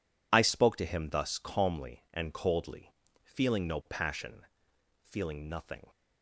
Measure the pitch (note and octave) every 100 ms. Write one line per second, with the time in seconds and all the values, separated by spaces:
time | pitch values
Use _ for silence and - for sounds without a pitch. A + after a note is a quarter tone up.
0 | _ _ _ A2+ A2+ - A#2+ - F2+ F2
1 | D#2 D2+ D2+ - - - F#2+ D#2+ B1+ A#1+
2 | _ - D#2+ - F#2 E2+ D#2 - - _
3 | _ _ _ - B2+ G#2+ F2 D2+ - -
4 | D#2+ - - - - _ _ _ _ _
5 | _ G#2 E2+ D2 D2+ D#2+ - B1+ - _
6 | _ _